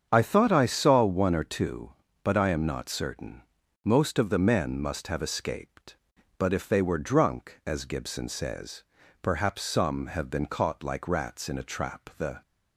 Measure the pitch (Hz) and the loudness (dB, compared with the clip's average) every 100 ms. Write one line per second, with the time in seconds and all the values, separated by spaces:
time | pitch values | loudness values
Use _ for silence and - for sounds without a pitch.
0 | _ 117 113 202 233 165 123 - 151 131 | _ 2 6 4 6 4 4 4 6 6
1 | 107 90 98 82 76 - 90 60 58 _ | 6 2 2 2 -2 -2 -4 -4 -14 _
2 | _ _ 104 101 98 80 78 64 - - | _ _ 0 2 2 0 -2 -4 -8 -6
3 | 71 - 55 62 _ _ _ _ 101 123 | -6 -8 -14 -16 _ _ _ _ 2 4
4 | 156 - 104 92 95 113 65 67 71 - | 4 0 0 2 4 2 0 -4 -4 -6
5 | - 80 78 - - - - _ - _ | -6 -6 -4 -6 -6 -8 -12 _ -20 _
6 | _ _ _ _ 92 90 - 101 90 82 | _ _ _ _ 0 0 2 2 2 0
7 | 73 143 117 62 - - - 76 65 69 | 2 2 2 -2 -12 -12 -6 -6 -4 -8
8 | 62 - 60 - 64 50 - - _ _ | -6 -8 -8 -6 -6 -8 -12 -16 _ _
9 | _ _ - 80 101 - - - 82 69 | _ _ -2 0 -2 -4 -4 0 0 -2
10 | 65 82 67 71 71 - 87 - 71 67 | -4 -6 -4 -4 -4 -2 -2 -2 -8 -8
11 | - 87 62 - - 69 - - 67 - | -2 -2 -4 -10 -8 -8 -8 -6 -6 -8
12 | - _ 78 65 _ _ _ | -20 _ -8 -8 _ _ _